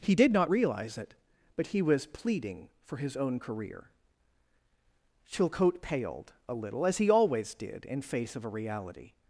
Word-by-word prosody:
He 200 - +4
did 250 +2 +8
not 180 -4 +4
realize 115 - +1
it, - - -11 0.4
but 165 - -2
he 200 -3 0
was 150 -4 +3
pleading 150 - -5
for 150 - -9
his 140 -1 -5
own 130 -2 -2
career. 110 -4 -9 1.4
Chilcote 180 0 +2
paled 145 -6 -6
a 125 - -4
little, 110 - -3
as 185 -1 +2
he 215 0 +4
always 215 - +4
did - - -11
in 135 +2 -5
face 120 -4 -5
of - - -8
a 115 - -6
reality. 105 -4 -8
140 Hz, 170 wpm, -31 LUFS, 110-185 Hz, 1.4 s, did